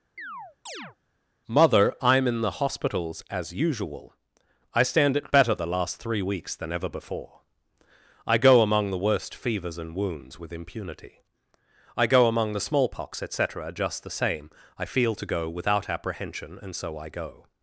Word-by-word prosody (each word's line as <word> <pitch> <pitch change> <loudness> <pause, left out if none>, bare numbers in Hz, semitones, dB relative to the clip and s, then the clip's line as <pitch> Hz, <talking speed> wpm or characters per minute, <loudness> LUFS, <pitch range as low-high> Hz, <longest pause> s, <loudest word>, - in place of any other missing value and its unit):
Mother, 155 -11 +6
I 130 +1 +6
am 130 - +2
in 115 -2 0
the 110 - -2
hospitals 85 - -3
as 85 - -5
usual 140 - -3 0.6
I 120 - +5
stand 140 +2 +3
it 145 - -2
better 135 -5 +6
the 85 -3 -5
last 90 0 -2
three 115 -3 -3
weeks 95 -2 -4
than - - -8
ever - - -3
before - - -10 0.8
I 115 0 +4
go 125 -1 +9
among 105 -2 +2
the 95 +1 -2
worst 105 - 0
fevers 90 -8 -4
and 80 0 -8
wounds 85 -6 -5
with 85 -1 -12
impunity. 85 0 -11 0.7
I 120 -1 +3
go 125 0 +7
among 115 -2 +1
the 105 - -2
smallpox, 140 -2 -1
et - - -7
cetera, - - -2
just - - -3
the - - -12
same 75 +1 -2 0.3
I - - -5
feel 120 -3 +1
to - - -8
go 80 -1 -2
without 95 +4 -1
apprehension, - - -6
and - - -11
so 80 - -6
I 80 +1 -10
go. - - -10
105 Hz, 165 wpm, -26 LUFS, 85-125 Hz, 0.8 s, go